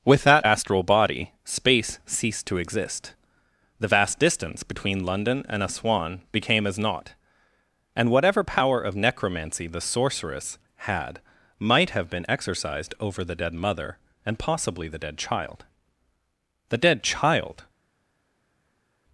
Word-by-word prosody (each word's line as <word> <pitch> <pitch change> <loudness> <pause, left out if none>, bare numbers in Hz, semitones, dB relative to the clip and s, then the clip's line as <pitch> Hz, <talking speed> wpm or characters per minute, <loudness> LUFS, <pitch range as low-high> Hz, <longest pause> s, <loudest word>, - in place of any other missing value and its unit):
With 135 +1 +7
that 145 +2 +8
astral 100 -3 +3
body, 105 +3 +2
space 125 -3 +2
ceased 115 -3 -2
to 95 - -2
exist. 85 - -5 0.6
The - - -2
vast - - +4
distance - - +1
between 95 -2 -4
London 110 +9 -1
and 105 -3 -2
Aswan 95 -2 -2
became 110 -1 +2
as 100 +1 -4
naught; 110 0 -3 0.8
and 115 0 +2
whatever 195 - +4
power 130 -5 +2
of 100 -3 -5
necromancy 90 -7 -1
the 85 0 -9
Sorceress 130 +2 -3 0.2
had - - -5 0.4
might 120 - +4
have 95 -7 -4
been 90 -1 -6
exercised - - -3
over 95 -3 -5
the 90 0 -7
dead 85 0 -5
mother, 100 +4 -4 0.3
and 110 +1 -5
possibly 155 - -3
the 80 -1 -12
dead 75 0 -9
child. - - -5 1.0
The - - 0
dead - - +4
child! - - +1
105 Hz, 130 wpm, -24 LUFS, 90-120 Hz, 1.0 s, that